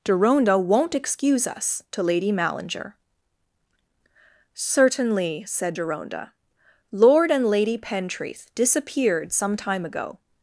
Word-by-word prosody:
Deronda 205 +2 +3
won't 215 - +1
excuse 275 -1 0
us - - -3
to 200 - -5
Lady 175 +3 0
Mallinger." 170 -5 -4 1.6
"Certainly," 225 - +1
said 180 -4 -3
Deronda. 165 -3 -8 0.6
"Lord 270 +11 +6
and 265 -6 +2
Lady 210 +2 +1
Pentreath 190 -6 -8
disappeared 245 - +1
some 205 0 +1
time 195 -4 -4
ago." 165 - -9
210 Hz, 105 wpm, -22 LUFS, 185-260 Hz, 1.6 s, Lord